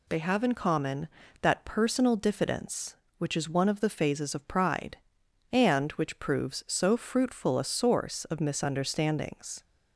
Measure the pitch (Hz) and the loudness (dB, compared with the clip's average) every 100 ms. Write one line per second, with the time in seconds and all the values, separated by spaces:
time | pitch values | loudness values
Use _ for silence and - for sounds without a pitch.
0 | _ 165 165 202 247 247 190 156 139 139 | _ -4 0 0 0 0 0 2 0 -4
1 | 160 - - _ 170 - - - 226 - | -8 -12 -20 _ 2 2 -2 0 0 4
2 | 247 220 208 - - 127 - - - - | 2 4 0 0 -2 -2 -6 -10 -10 -14
3 | _ _ 170 165 156 170 196 208 214 - | _ _ -4 -2 0 2 2 2 -2 2
4 | 151 143 143 151 - 185 180 - - - | 0 0 -4 -6 -2 0 2 0 -6 -16
5 | _ _ _ _ _ 247 233 139 147 - | _ _ _ _ _ 4 6 4 0 -2
6 | 156 - - 131 131 - - - 185 240 | -4 -4 -2 0 -2 -8 -6 0 2 2
7 | - 254 262 - 165 127 135 - 240 185 | 0 0 0 -2 0 0 -2 0 2 2
8 | - - - 156 147 139 143 135 135 - | 0 -10 -6 -2 -2 0 -2 -2 -2 0
9 | 156 151 - - - - _ _ _ | 0 0 -4 -8 -14 -14 _ _ _